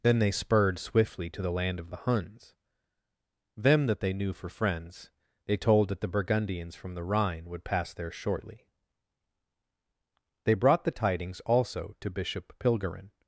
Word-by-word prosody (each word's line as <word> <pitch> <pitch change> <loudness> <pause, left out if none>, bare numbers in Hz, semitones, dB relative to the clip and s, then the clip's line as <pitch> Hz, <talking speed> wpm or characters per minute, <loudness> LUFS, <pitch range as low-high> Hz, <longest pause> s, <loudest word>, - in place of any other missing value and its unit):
Then 120 0 +6
they 105 -2 +4
spurred 100 -4 +3
swiftly 110 -6 +1
to 95 - -9
the 90 -2 -1
land 90 0 -1
of 85 0 -11
the - - -11
Huns. 110 -3 -2 1.0
Them 140 +5 +5
that 110 - +1
they 95 -2 -1
knew 100 0 -3
for 90 - -11
friends, 85 -3 -4 0.3
they 105 - +1
told 105 0 +5
that 100 -2 -5
the - - -2
Burgundians 95 -3 -1
from 90 -1 -11
the 85 - -6
Rhine 90 -4 -1
would 85 0 -10
pass 90 -3 -2
there 85 -1 -7
shortly. - - -6 1.8
They 110 - +6
brought 135 +9 +5
the 165 - +2
tidings 90 - -2
also 115 -3 +1
to 105 - -5
Bishop 95 0 -6
Pilgerin. 100 -5 -1
100 Hz, 165 wpm, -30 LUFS, 90-110 Hz, 1.8 s, Then